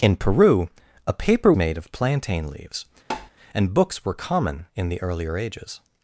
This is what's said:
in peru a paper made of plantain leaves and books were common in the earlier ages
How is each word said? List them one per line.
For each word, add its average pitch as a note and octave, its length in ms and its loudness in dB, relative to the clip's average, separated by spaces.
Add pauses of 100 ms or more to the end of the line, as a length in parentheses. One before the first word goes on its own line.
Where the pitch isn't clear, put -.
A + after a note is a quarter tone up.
in G2+ 140 4
peru G#2+ 520 4 (380)
a F2+ 80 -2
paper G#3+ 420 4
made E2 220 0
of - 160 -14
plantain A2+ 560 -2
leaves - 380 -14 (680)
and G2 200 0
books F3+ 300 0
were F#2+ 100 -4
common E2+ 520 -4 (100)
in F2+ 140 -4
the F2 120 -6
earlier E2+ 360 -4
ages - 420 -10 (240)